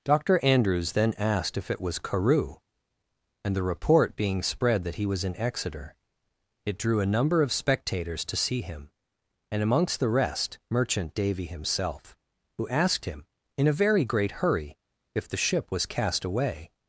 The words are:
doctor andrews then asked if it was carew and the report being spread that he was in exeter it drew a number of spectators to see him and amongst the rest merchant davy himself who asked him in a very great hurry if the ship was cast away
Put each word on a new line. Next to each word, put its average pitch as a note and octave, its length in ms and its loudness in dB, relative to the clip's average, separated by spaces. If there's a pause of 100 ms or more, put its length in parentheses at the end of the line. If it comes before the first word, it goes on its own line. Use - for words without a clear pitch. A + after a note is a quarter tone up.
doctor - 400 4
andrews G2+ 500 4
then G#2+ 240 4
asked G#2 400 0
if - 120 -6
it - 120 -2
was F2 160 -2
carew G2+ 580 0 (880)
and G2+ 100 0
the F#2+ 80 0
report G#2 540 2
being F#2+ 260 0
spread A2+ 420 0
that F2 120 -4
he G#2 100 -2
was G2 200 -2
in F#2 120 -4
exeter D#2 560 -6 (720)
it G2+ 140 -4
drew A2+ 240 2
a G2 100 2
number D3+ 300 2
of C3 100 0
spectators E2+ 720 -2
to - 140 -4
see B2 240 -2
him D#2 300 -10 (600)
and G#2+ 100 0
amongst B2 380 2
the B2 80 2
rest A2 500 -2 (120)
merchant A2+ 440 -2
davy G2 300 -2
himself D#2 720 -6 (400)
who A2+ 140 -2
asked D#3 340 0
him D2 220 -8 (320)
in C#3 100 4
a D3+ 60 4
very G3+ 320 2
great G#2 340 0
hurry F2 380 -2 (360)
if - 140 -4
the - 80 -6
ship - 340 -2
was F2+ 140 -2
cast - 400 -2
away F#2 460 -4 (180)